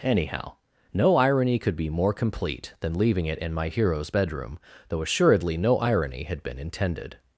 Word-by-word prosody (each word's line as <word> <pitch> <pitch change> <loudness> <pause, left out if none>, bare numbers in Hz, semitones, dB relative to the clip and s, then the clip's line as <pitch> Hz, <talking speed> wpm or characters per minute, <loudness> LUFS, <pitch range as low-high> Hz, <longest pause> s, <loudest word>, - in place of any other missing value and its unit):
Anyhow, - - -1 0.4
no - - +5
irony 130 -2 +4
could 105 -4 -1
be 80 0 -4
more 90 +6 +1
complete 110 0 -4
than 80 +1 -4
leaving 105 -6 +2
it 80 0 -3
in 80 +1 -5
my 80 0 -2
hero's 80 -6 -1
bedroom, 85 -9 -3 0.3
though 80 -1 -3
assuredly 80 +1 +4
no 115 +9 +3
irony 85 - 0
had - - -7
been - - -8
intended. 85 +3 -5
85 Hz, 170 wpm, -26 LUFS, 80-110 Hz, 0.4 s, no